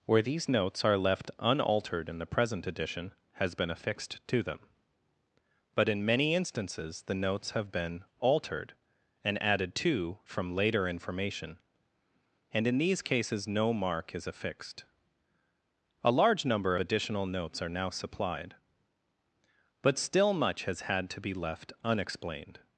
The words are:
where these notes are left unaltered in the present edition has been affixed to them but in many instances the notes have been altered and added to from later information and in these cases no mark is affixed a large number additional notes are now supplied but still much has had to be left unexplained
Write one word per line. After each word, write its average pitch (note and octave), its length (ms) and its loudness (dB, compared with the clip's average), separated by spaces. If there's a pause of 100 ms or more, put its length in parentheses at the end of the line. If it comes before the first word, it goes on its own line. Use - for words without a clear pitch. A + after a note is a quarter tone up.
where A2 160 6
these C#3+ 280 -2
notes G2+ 340 2
are G#2+ 140 6
left F#2+ 320 2 (100)
unaltered G#2+ 680 0
in E2+ 100 -8
the E2 60 -4
present A2+ 420 0
edition E2+ 440 -6 (220)
has F#2 220 0
been F2 140 0
affixed - 580 -6
to A#2+ 160 2
them D2+ 160 -6 (1160)
but A2 120 4
in G#2 180 0
many C3+ 280 4
instances G2 720 -4
the G2 120 -2
notes F#2+ 360 -2
have G#2 200 -4
been E2+ 320 -4 (160)
altered B2 540 0 (500)
and G#2 180 0
added F#2+ 340 2
to G2 480 0
from F2+ 320 -4
later G2+ 320 2
information F2+ 720 -6 (920)
and A2 140 2
in B2 140 2
these F3 240 0
cases A2+ 440 0
no G#2+ 240 2
mark F#2 440 -2
is E2+ 100 -6
affixed - 580 -8 (1200)
a A#2+ 80 6
large F3+ 320 4
number G2+ 360 2
additional G2+ 460 0
notes F2+ 360 -4
are F2 60 -2
now F2+ 220 -2
supplied - 680 -6 (1300)
but C3+ 180 4
still G3+ 340 2
much B2 300 0
has F#2 180 -4
had F#2 280 -2
to - 100 -8
be G2 120 -4
left E2+ 400 -4 (120)
unexplained F#2 760 -4 (200)